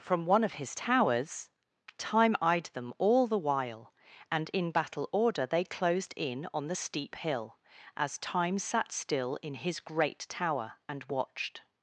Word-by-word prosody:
From 180 -3 0
one 200 +5 +6
of 215 - 0
his 140 -4 -7
towers 160 - +2 0.5
Time 225 +1 +5
eyed 170 +1 +3
them 120 -1 -7
all 245 +6 +6
the 220 -2 +2
while, 135 - -2 0.4
and 160 -1 0
in 175 -3 -1
battle 160 -3 -1
order 205 - +3
they 165 +6 +2
closed 180 0 -1
in 140 +3 -4
on 150 - -3
the 175 +4 -3
steep 155 -5 -4
hill 130 -9 -4 0.4
as 145 -2 -1
Time 180 +2 0
sat 225 +4 0
still 125 -2 -2
in 150 -3 -7
his 180 +5 -4
great 160 -3 -1
tower 145 -10 -2
and 140 -2 -7
watched. 130 -2 -4
165 Hz, 160 wpm, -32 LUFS, 140-185 Hz, 0.5 s, one